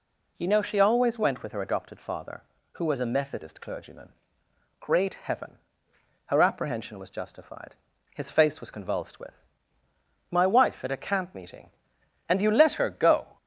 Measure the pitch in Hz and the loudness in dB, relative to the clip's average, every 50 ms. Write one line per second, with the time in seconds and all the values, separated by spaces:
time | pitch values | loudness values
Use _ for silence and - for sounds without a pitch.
0 | _ _ _ _ _ _ _ _ 175 180 202 214 208 - - 202 196 208 233 240 | _ _ _ _ _ _ _ _ -2 2 2 2 0 0 4 4 4 6 6 4
1 | 247 240 233 - 214 143 127 - - 107 - 104 95 - 110 95 - - - - | 2 2 0 2 0 0 0 -2 -8 -6 -4 -4 -2 0 -2 -2 -2 -6 -18 -12
2 | - - 92 80 - - - - _ _ _ _ _ _ _ - 170 156 143 123 | -8 -6 -6 -6 -6 -10 -12 -14 _ _ _ _ _ _ _ -4 -2 -2 0 0
3 | 127 117 120 139 139 135 - 107 - 80 - - - - 95 82 - 76 73 73 | -2 0 0 -2 -2 -2 -6 -8 -8 -10 -14 -14 -10 -8 -8 -8 -10 -14 -18 -18
4 | 62 - _ _ _ _ _ _ _ _ _ _ _ _ _ _ - - 156 175 | -18 -20 _ _ _ _ _ _ _ _ _ _ _ _ _ _ -2 0 2 2
5 | 196 190 - - - - 120 - - - - _ _ _ _ _ _ _ _ _ | 2 0 -6 -8 -4 -4 -4 -4 -4 -16 -16 _ _ _ _ _ _ _ _ _
6 | _ _ _ _ _ - 139 147 170 190 185 - 160 147 131 113 113 - 113 98 | _ _ _ _ _ 0 4 4 4 4 2 -2 -4 -4 -4 -4 -6 -8 -12 -12
7 | 95 - - - 92 - - - - - - - - - - _ _ _ _ _ | -12 -10 -8 -8 -8 -8 -10 -18 -16 -14 -14 -14 -14 -16 -18 _ _ _ _ _
8 | _ _ _ - 135 - - - 156 151 147 - 120 - - 107 95 92 101 90 | _ _ _ -8 -8 0 4 4 4 4 2 -4 -12 -10 -10 -8 -4 -2 -2 -2
9 | 82 - - - - - _ _ _ _ _ _ _ _ _ _ _ _ _ _ | -2 -6 -12 -14 -14 -14 _ _ _ _ _ _ _ _ _ _ _ _ _ _
10 | _ _ _ _ _ _ 175 175 185 190 202 247 254 - - - - 127 135 135 | _ _ _ _ _ _ 2 2 2 4 6 4 4 4 0 -6 -6 -6 -6 -6
11 | - - 202 190 180 180 - 98 90 - 101 104 - - _ _ _ _ _ _ | -4 -4 -2 -2 -4 -6 -10 -14 -12 -12 -16 -18 -20 -20 _ _ _ _ _ _
12 | _ _ _ _ _ - - - 202 214 214 247 311 262 - - 135 104 87 - | _ _ _ _ _ 0 0 2 2 2 6 6 4 4 4 0 -2 -2 0 2
13 | - 113 110 - - - - _ _ | 4 4 4 4 0 -8 -20 _ _